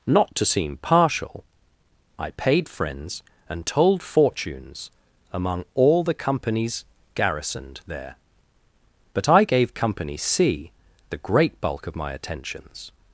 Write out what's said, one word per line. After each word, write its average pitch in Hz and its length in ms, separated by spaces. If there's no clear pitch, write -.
Not 175 280
to 107 100
seem 73 320
partial, - 680
I 78 140
paid 151 360
friends 71 560
and 85 160
told 180 360
fortunes 69 920
among 90 340
all 151 280
the 160 120
companies 117 720
garrisoned 73 720
there; 67 320
but 104 140
I 143 160
gave 127 300
Company 78 440
C 87 540
the - 80
great 143 420
bulk 73 280
of 76 80
my 73 180
attentions. - 800